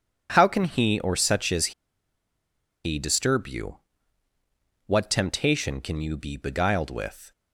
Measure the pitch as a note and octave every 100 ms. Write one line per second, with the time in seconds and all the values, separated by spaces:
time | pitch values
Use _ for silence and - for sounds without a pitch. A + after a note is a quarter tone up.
0 | _ _ - - G3 - F3 - A2+ G#2
1 | F#2 F2+ - G#2 - F2 - - _ _
2 | _ _ _ _ _ _ _ _ E2+ D2+
3 | D2+ - B2+ C3 E2 A#1+ G1+ - _ _
4 | _ _ _ _ _ _ _ _ - G#2
5 | - - F#2+ - D3+ D3+ - C2+ - D#2
6 | D#2 D2+ D2 C#2+ C#2+ C2+ F#2 G2 D2+ A#1+
7 | G#1 - - _ _